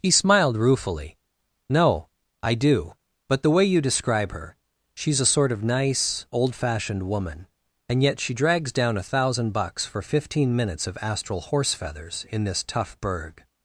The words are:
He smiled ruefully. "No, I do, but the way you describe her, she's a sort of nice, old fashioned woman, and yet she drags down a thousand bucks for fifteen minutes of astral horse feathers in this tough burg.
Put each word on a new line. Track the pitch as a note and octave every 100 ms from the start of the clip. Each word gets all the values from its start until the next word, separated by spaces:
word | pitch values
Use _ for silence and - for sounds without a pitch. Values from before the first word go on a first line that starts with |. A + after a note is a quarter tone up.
He | F#3
smiled | - F#3+ G3+ D3+ A2
ruefully. | A#2+ C3+ G2 D#2+ D2+ _ _ _ _ _ -
"No, | C#3+ E3 E2 - _ _ _
I | A#2
do, | A#2 C#3+ A#2+ E2+ - _ _ _
but | C3+
the | D3+
way | E3+
you | G3 F3+
describe | C#3 - - A2 G2+
her, | D#2+ D#2 _ _ _ _
she's | - - C3+
a | B2+
sort | D3+ C3+
of | A2
nice, | A2 B2+ C3+ B2+ - - -
old | B2 C3 -
fashioned | B2 A2+ - G2
woman, | F#2 G2+ F2+ D2+ F#2+ _ _ _ -
and | B2+
yet | C#3 C#3
she | -
drags | A#2 D3+ E3+ C#3+
down | - A#2+ G#2
a |
thousand | - C3+ C3 A#2+ A2+
bucks | G#2 F2+ - -
for | G#2
fifteen | - D3+ - D3+ C3 A#2+
minutes | A2 D#2+ -
of | F2+
astral | G#2+ G#2+ - F#2+
horse | - C#3+ C#3
feathers | - D#2+ D#2 D#2+ - -
in | A2
this | G#2 F2+
tough | - A#2+ A2+ -
burg. | G2+ F2+ D#2 - _ _